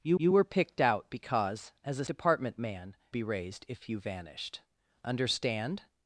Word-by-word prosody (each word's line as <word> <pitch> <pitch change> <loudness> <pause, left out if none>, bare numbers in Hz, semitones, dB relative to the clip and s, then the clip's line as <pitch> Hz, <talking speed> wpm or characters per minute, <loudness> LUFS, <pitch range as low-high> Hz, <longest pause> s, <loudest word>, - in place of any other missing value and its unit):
You 170 +3 +5
you 175 0 +5
were 195 0 +8
picked 180 -4 0
out - - +4
because, 100 +1 -2
as 140 0 -4
a 140 - -1
Department 140 -6 +2
man, 100 -4 -7
be 120 -2 -3
raised 95 -3 -5
if 125 -3 -11
you 110 -2 -3
vanished. 95 -5 -8 0.4
Understand?" 125 - 0
120 Hz, 160 wpm, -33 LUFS, 100-145 Hz, 0.4 s, were